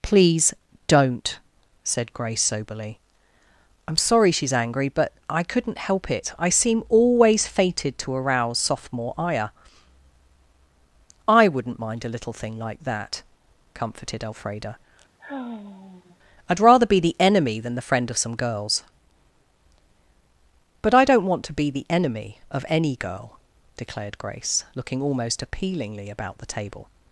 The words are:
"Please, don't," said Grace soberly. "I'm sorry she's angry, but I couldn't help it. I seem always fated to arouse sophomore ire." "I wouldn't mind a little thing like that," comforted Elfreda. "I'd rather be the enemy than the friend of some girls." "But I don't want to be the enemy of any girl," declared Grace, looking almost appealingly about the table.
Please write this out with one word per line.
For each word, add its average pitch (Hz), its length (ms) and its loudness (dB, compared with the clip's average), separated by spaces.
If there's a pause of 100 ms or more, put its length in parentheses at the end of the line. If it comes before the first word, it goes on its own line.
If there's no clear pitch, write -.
"Please, 175 520 4 (340)
don't," 135 520 2 (440)
said - 300 -6
Grace 113 280 -6
soberly. 107 560 -6 (880)
"I'm 160 100 -4
sorry 220 340 4
she's 135 220 -2
angry, 123 360 -2
but - 240 -2 (160)
I 165 140 -2
couldn't - 340 -4
help - 320 -4
it. - 300 -6
I 175 100 0
seem 226 400 0
always 226 580 6
fated 180 520 -2
to - 160 -6
arouse 127 440 -2
sophomore 123 600 -4
ire." 143 320 -2 (1800)
"I 220 200 8
wouldn't 123 300 -4
mind 113 280 -8
a 117 40 -6
little 117 220 -8
thing 110 240 -10
like 113 280 -10
that," 110 380 -6 (520)
comforted - 500 -8
Elfreda. 107 540 -10 (1700)
"I'd 180 100 -2
rather 233 280 8
be 196 120 6
the 170 200 2
enemy 170 400 4
than 120 160 -6
the 123 120 -6
friend 123 220 0
of 120 80 -6
some 117 180 -4
girls." 107 480 -4 (2000)
"But 220 140 4
I 262 100 8
don't 240 220 4
want 175 180 -2
to - 80 -14
be 147 160 0
the 135 220 -6
enemy 113 580 -2
of 139 200 -6
any 160 260 0
girl," 98 440 -12 (380)
declared 104 400 -12
Grace, - 480 -6 (100)
looking 131 260 -6
almost 131 420 -4
appealingly 107 640 -8
about 101 300 -10
the - 80 -16
table. - 420 -12 (220)